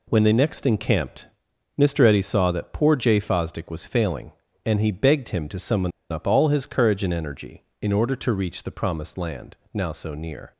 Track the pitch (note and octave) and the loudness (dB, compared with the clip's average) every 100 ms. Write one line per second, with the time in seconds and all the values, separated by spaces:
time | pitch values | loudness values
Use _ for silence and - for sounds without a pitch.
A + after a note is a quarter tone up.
0 | _ A2+ G#2+ A2+ D3+ - C3 G#2+ - G2 | _ 4 4 4 2 0 0 0 2 0
1 | C#2 - - _ _ _ _ - C#3+ - | 0 -10 -20 _ _ _ _ 0 0 6
2 | A#2+ G#2 F#2+ G#2 F#2 E2+ - - D3+ C#3+ | 6 6 2 0 2 0 -6 -2 0 2
3 | A#2+ G#2+ - F#2 E2 - - E2 - A#2+ | 2 2 2 -2 -2 -6 -10 -12 -4 0
4 | G#2 C#2 A1+ _ _ _ A2 G#2 G#2+ F#2 | 0 -2 -10 _ _ _ -2 2 0 2
5 | C3 D3+ A#2+ F#2 D2+ F#2 - G#2 F2+ - | 2 2 -2 -4 -4 -8 -2 0 0 -6
6 | _ D#2+ G2 A#2 D3+ D3 - - A#2 G2+ | _ -6 0 2 2 0 -2 2 2 2
7 | G2 E2+ D#2 D2 B1 - _ _ G#2 G2+ | 0 -2 -4 -8 -14 -16 _ _ -2 0
8 | A#2+ C3 - G2 F#2 - - - G2+ E2 | 0 -2 -2 0 -2 -4 -12 -4 -4 -4
9 | D#2 - E2+ C2+ A1 - _ G#2 F2 - | -6 -6 -6 -6 -12 -20 _ -4 -4 -6
10 | - D2 D#2+ C#2+ - | -8 -8 -8 -10 -14